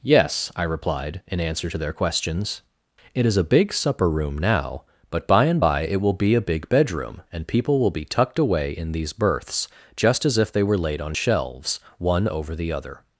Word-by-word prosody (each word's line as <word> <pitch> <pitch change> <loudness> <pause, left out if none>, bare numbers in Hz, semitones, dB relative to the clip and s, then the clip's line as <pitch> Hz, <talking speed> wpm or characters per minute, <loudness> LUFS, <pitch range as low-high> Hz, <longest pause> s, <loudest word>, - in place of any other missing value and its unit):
"Yes," - - +4
I 90 - -2
replied, 80 0 -4
in 90 - -4
answer 80 0 -3
to - - -5
their - - -4
questions; 90 +5 -2 0.5
"it 125 - +1
is 110 -4 +3
a 90 -5 +1
big 200 +2 +6
supper 120 - +1
room 75 -2 -2
now, 75 - 0 0.3
but - - -4
by - - +7
and 165 +1 +2
by 75 - +3
it 95 +4 -1
will 100 0 +3
be 100 +4 +2
a 105 -7 +1
big 80 -2 -3
bedroom, - - +1
and 80 -1 -8
people 130 +3 +2
will - - +3
be 80 -1 -7
tucked - - 0
away 70 -1 +1
in 80 +1 -7
these 80 -2 -4
berths, - - -1 0.3
just 115 +7 +3
as 130 -7 +3
if 110 -1 +2
they 100 - +2
were 100 0 +2
laid 75 -3 -3
on 75 +1 -6
shelves, 65 -3 -1 0.2
one 90 +4 +1
over 80 -3 -5
the 85 0 -4
other." - - -10
85 Hz, 210 wpm, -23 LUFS, 80-105 Hz, 0.5 s, by